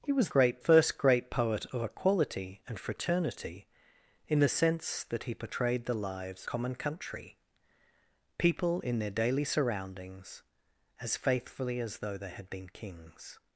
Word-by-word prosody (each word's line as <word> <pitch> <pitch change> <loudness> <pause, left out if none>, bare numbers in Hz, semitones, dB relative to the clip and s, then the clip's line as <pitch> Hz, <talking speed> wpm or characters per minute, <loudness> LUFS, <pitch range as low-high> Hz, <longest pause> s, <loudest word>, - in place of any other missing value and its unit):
He 290 - 0
was 255 - +3
great 125 -4 +4
first 160 +4 +6
great 125 -2 +4
poet 115 -4 0
of 120 -2 -2
equality 115 - 0
and 115 -5 -7
fraternity 155 - -3 0.6
in 150 -1 +3
the 145 - +7
sense 165 +4 +1
that 115 -1 -5
he 115 - -4
portrayed 120 -1 -2
the 125 - 0
lives 95 -3 -6
common 125 +1 -3
country, 150 +7 -7 1.0
people 175 0 +2
in 120 -2 -1
their 105 -1 -2
daily 120 +7 +1
surroundings 95 - -3 0.6
as - - -1
faithfully 125 -1 -1
as 115 -4 -5
though 100 -2 -5
they 100 -1 -9
had 95 +1 -12
been 95 -1 -9
kings. 85 -6 -14
120 Hz, 145 wpm, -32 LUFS, 100-145 Hz, 1.0 s, the